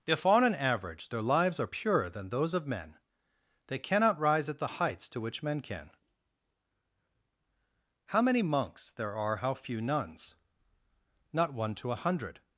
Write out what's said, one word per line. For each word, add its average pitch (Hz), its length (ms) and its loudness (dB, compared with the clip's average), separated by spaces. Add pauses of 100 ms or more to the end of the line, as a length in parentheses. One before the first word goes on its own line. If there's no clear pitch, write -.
If 160 200 0
on 214 180 8
an 233 120 4
average 113 540 -2
their 113 120 -2
lives 160 380 2
are 117 80 0
purer 139 440 0
than 95 200 -8
those 147 240 0
of 165 140 -2
men, 82 300 -6 (720)
they 131 120 -4
cannot 208 400 2
rise 151 300 2
at 151 100 -8
the - 200 -4
heights 135 300 -2
to 120 120 -6
which 113 220 -6
men 151 180 -2
can. 80 300 -10 (2250)
How 214 140 2
many 247 200 4
monks 143 500 0
there 107 240 -6
are 107 220 0
how 131 160 -2
few 117 280 -6
nuns! 117 540 -4 (960)
Not 160 220 0
one 110 220 -2
to 120 160 -4
a 120 40 0
hundred. 131 460 -2 (160)